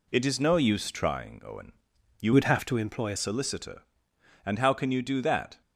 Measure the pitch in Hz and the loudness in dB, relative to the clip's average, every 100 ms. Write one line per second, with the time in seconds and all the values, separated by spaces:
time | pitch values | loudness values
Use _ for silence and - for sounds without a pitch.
0 | _ 127 131 127 147 175 120 104 - - | _ 0 0 0 2 4 4 2 -2 -2
1 | 82 67 55 57 53 52 - _ _ _ | -2 -2 -10 -16 -14 -14 -14 _ _ _
2 | _ _ 107 135 135 135 - 120 107 - | _ _ 4 6 6 0 0 -2 -2 -4
3 | 110 98 - 113 139 98 - - _ _ | -4 -4 -4 -4 -4 -6 -10 -14 _ _
4 | _ _ _ _ 98 104 135 135 135 127 | _ _ _ _ -6 2 2 2 0 -2
5 | 127 135 139 107 53 - _ | -2 -2 0 -2 -4 -18 _